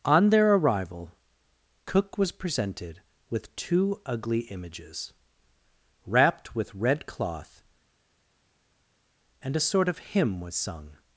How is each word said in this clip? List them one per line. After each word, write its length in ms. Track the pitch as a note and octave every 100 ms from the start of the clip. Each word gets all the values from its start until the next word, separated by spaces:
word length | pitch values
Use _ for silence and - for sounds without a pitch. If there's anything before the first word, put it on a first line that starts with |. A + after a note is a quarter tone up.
On 280 | - D#3 G#3
their 240 | G#3+ G#3+
arrival 560 | G3+ D3+ G2+ F2+ F2 E2 _ _ _ _ _ _ _
Cook 320 | - F#3+ G3 -
was 140 | F#3+
presented 680 | - F3+ C#3 G2+ F#2 F2 D#2+ _ _ _
with 260 | A2+ -
two 460 | - - F3 G3 G3 -
ugly 440 | A#2 A2+ A#2 A#2
images 640 | F#2 F2 E2 D#2 D#2 - _ _ _ _ _ _ _ _ _ -
wrapped 480 | A#2 D3 - -
with 180 | A#2 G2+
red 320 | G2 A#2 D3
cloth, 560 | - - F#2+ D#2+ - - _ _ _ _ _ _ _ _ _ _ _ _ _ _ _ _ _ _
and 120 | C3+ D3
a 40 |
sort 280 | - G3 F#3
of 120 | -
hymn 400 | - G3+ C3 F#2
was 160 | F2 -
sung. 420 | - E2 D2 D2 _